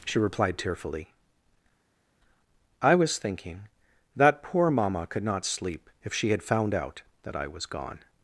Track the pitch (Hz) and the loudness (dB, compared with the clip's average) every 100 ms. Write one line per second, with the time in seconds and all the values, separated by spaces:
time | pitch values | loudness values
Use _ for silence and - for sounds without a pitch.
0 | - 120 104 - 98 87 92 85 - 80 | 0 0 0 2 0 0 -6 -6 -6 -8
1 | 78 _ _ _ _ _ _ _ _ _ | -10 _ _ _ _ _ _ _ _ _
2 | _ _ _ _ _ _ _ _ 131 180 | _ _ _ _ _ _ _ _ 4 6
3 | 160 - 107 92 90 87 107 _ _ _ | 4 0 -6 -6 -10 -14 -16 _ _ _
4 | _ - 143 143 - 180 170 135 101 92 | _ 4 4 4 -4 2 4 4 2 -2
5 | 82 107 107 95 - - 92 82 _ _ | -4 -4 -2 -2 -4 -6 -6 -8 _ _
6 | - - 113 104 - 113 107 98 69 - | -8 -2 2 0 2 0 2 0 -4 -12
7 | _ _ - 73 71 80 - 78 69 - | _ _ -10 -8 -8 -8 -10 -8 -10 -12
8 | - _ | -20 _